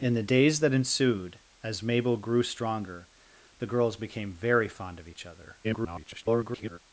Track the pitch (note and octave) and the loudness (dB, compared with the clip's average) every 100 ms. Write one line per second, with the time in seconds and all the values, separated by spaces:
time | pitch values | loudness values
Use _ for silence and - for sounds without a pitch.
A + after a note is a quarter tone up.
0 | B2+ A#2 G2+ B2+ C#3+ D3+ D3+ C3 B2+ - | 2 0 4 6 6 6 4 4 2 2
1 | B2+ G#2 F2+ - _ _ A2+ G#2 A2+ A#2+ | 2 2 -4 -14 _ _ -8 -4 0 2
2 | B2 A2+ A2 A#2+ A#2 - A2+ A2 F#2+ F2 | 2 0 2 2 2 -2 -4 -4 -6 -12
3 | F#2 _ _ - - _ A2+ A#2+ A#2+ - | -18 _ _ -20 -20 _ -4 2 0 0
4 | G#2+ A2+ G2+ F2 A2+ A#2+ G#2 - F#2+ E2+ | -8 -8 -8 -4 2 2 2 -6 -10 -10
5 | E2 E2+ F2+ E2 D#2+ - A2 A2+ A2 E2+ | -14 -16 -16 -18 -20 -6 -4 -4 -4 -8
6 | - - - A#2 A2+ A#2+ G#2+ E2+ _ | -14 -8 0 0 -2 -8 -10 -14 _